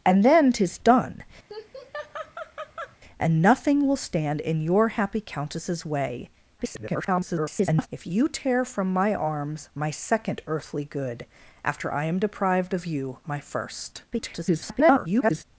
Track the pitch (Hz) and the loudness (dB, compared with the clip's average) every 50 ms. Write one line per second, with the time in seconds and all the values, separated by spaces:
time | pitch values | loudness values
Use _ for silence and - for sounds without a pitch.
0 | _ 185 185 196 202 254 311 339 294 254 240 - 202 170 - - - 226 247 247 | _ 6 6 6 8 8 8 8 6 6 4 4 0 0 0 2 4 6 6 6
1 | - - - - - - - - _ _ 415 440 440 _ - 523 494 - - 587 | 4 -2 -10 -14 -18 -20 -20 -20 _ _ -16 -16 -16 _ -18 -20 -18 -12 -12 -12
2 | 605 - _ 640 587 - _ 659 622 - _ 571 605 - _ - 554 - - _ | -12 -10 _ -12 -12 -12 _ -14 -14 -14 _ -16 -16 -14 _ -14 -14 -14 -14 _
3 | - - - - - 160 165 160 165 202 254 - - 294 285 285 285 269 277 269 | -20 -20 -8 -2 0 2 2 4 6 6 4 4 2 0 2 2 4 2 0 0
4 | - - - 160 156 143 151 151 - 147 160 160 156 165 180 208 226 226 - - | -2 -4 -4 -2 -2 -2 -2 -2 -2 -2 -2 -2 0 2 2 4 2 2 2 -2
5 | 202 196 - 220 208 - - 151 147 151 - 165 - - 175 165 - 160 151 143 | -2 -2 -2 -6 -8 -6 -8 -8 -8 -8 -8 -8 -6 -6 -6 -6 -4 -4 -2 -2
6 | 135 135 127 127 - - _ _ _ _ _ _ - - - - - - 165 - | -2 -4 -6 -10 -12 -14 _ _ _ _ _ _ -8 -8 -8 -10 -6 -4 -4 -4
7 | - - 185 180 180 - 175 160 156 151 - - 202 170 160 160 - _ - - | 0 0 0 0 0 -2 -4 -4 -4 -4 -2 -2 0 2 2 0 0 _ -12 -12
8 | - 180 170 214 277 320 - - - 269 247 254 254 247 - - 190 190 185 180 | -8 -4 0 0 0 0 -2 -2 -2 0 0 0 -2 -2 -4 -4 -2 0 0 2
9 | 190 220 202 - - 151 151 147 143 147 156 151 - - _ 143 147 156 156 - | 2 2 0 0 -2 -2 -2 -4 -4 -6 -6 -8 -10 -12 _ -4 -4 -4 -4 -6
10 | - - 233 220 - - - - - - 160 151 - - - 147 147 143 - 143 | 0 0 0 0 0 -6 -8 -8 -4 -4 -4 -4 -4 -6 -6 -6 -6 -6 -6 -6
11 | 135 127 120 127 - _ _ - - - - - - - 165 - - 139 113 139 | -4 -4 -6 -8 -12 _ _ -20 -20 -20 -20 -4 -2 -2 -2 -2 -4 -4 -2 -2
12 | 151 160 170 185 214 208 - - 202 185 180 185 180 180 196 180 170 175 160 143 | -2 0 0 0 0 -2 -2 0 0 2 2 2 2 0 -4 -4 -4 -4 -4 -4
13 | 135 131 123 - _ 160 143 147 - - - 120 104 - - - - - _ - | -4 -6 -8 -10 _ -8 -8 -8 -8 -6 -6 -6 -6 -6 -10 -12 -12 -14 _ -18
14 | - _ - 233 - - - - 170 - 170 156 - - - - 285 330 277 - | -14 _ -6 -6 -6 -6 -10 -4 0 0 0 0 0 -8 0 4 6 6 6 6
15 | - 151 190 240 - 220 156 - - _ _ | 2 0 0 2 2 2 0 0 -6 _ _